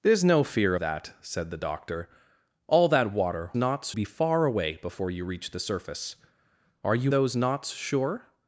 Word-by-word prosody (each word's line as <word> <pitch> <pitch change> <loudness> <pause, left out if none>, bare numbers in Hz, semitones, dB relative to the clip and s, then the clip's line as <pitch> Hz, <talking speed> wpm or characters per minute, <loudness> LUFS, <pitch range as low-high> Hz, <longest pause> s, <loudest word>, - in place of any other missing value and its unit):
"There's 220 -3 +6
no 170 -5 +7
fear 100 -8 +2
that," 80 -2 -4
said 85 -1 -6
the 85 -2 -9
doctor; 85 0 -6 0.6
"all 170 +2 +7
that 130 -10 +4
water 90 -3 -2
knots 125 +3 0
be 110 - -3
far 160 +10 +2
away 80 - 0
before 90 +1 -5
you 90 0 -6
reach 90 -1 -7
the - - -8
surface. - - -5 0.7
Are 105 - +3
you 130 +4 +2
those 135 -3 +3
knots 130 +3 0
sure?" 145 - -2
120 Hz, 170 wpm, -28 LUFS, 90-140 Hz, 0.7 s, no